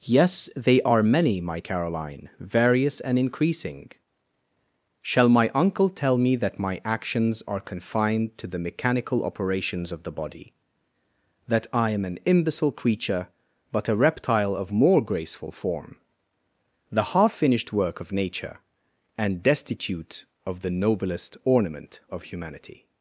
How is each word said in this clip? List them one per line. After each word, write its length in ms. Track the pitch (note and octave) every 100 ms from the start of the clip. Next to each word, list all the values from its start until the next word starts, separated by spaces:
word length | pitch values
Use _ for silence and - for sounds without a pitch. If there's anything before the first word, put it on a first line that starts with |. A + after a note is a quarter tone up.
Yes: 480 | - B2 F3 - -
they 260 | - A#2+ B2+
are 220 | C3 A#2
many, 360 | G#2+ D3 D#3 F#2
my 200 | F2 E2
Caroline; 720 | - F#2 E2+ E2 D2+ C#2+ - _
various 640 | F#2+ A#2 A#2+ B2+ C#3 -
and 180 | C3+ B2+
increasing. 720 | C3 - D#3+ D#3+ - C#2+ - - _ _ _ _ _ _ _ _ _ _
Shall 260 | - - B2
my 220 | A#2+ A2+
uncle 360 | C3+ F#3 F#3 F#3+
tell 280 | F#3 C#3 B2
me 200 | B2 B2+
that 220 | G#2 -
my 200 | F#2+ F#2
actions 580 | A2 A2+ - A#2+ A2+ A2 -
are 100 | G2+
confined 800 | - F#2 - A2+ G#2+ A2 A2+ -
to 100 | F#2
the 120 | F2+
mechanical 680 | E2+ - B2+ B2 - A#2+
operations 680 | - - F#2+ F#2+ - F2+ F2
of 120 | E2
the 80 | D#2+
body, 420 | D#2 D2+ C#2+ - _ _ _ _ _ _ _ _ _ -
that 180 | A2+ -
I 180 | A#2+ A2+
am 140 | G#2
an 140 | F#2+ F2+
imbecile 460 | - F3+ D#3+ - D3+
creature, 560 | - B2 G#2+ - F#2 F2+ _ _ _ _
but 160 | A2 -
a 80 | G#2
reptile 580 | D3 - - A2 G2+
of 160 | F#2 F#2
more 300 | G2+ D3+ F#3
graceful 500 | G#2 F#2 D#2+ - F2
form, 460 | - G2 E2 - - _ _ _ _ _ _ _ _ _
the 220 | G#2+ G#2
half 180 | F3+ G#3+
finished 420 | - C#3+ A#2+ -
work 260 | G#2 F2+ -
of 140 | F2
nature, 460 | G2 F#2+ - - - _ _ _ _ _ -
and 260 | G#2+ F2+
destitute 840 | B2 D3 - G#2 - F2 E2 - _ _
of 160 | - F2+
the 100 | F#2
noblest 680 | F2+ G#2 G#2 F#2+ E2+ - -
ornament 580 | C3 B2+ F#2+ D2+ D2 - _
of 140 | F2+
humanity? 640 | - F2 E2 C#2+ - - _ _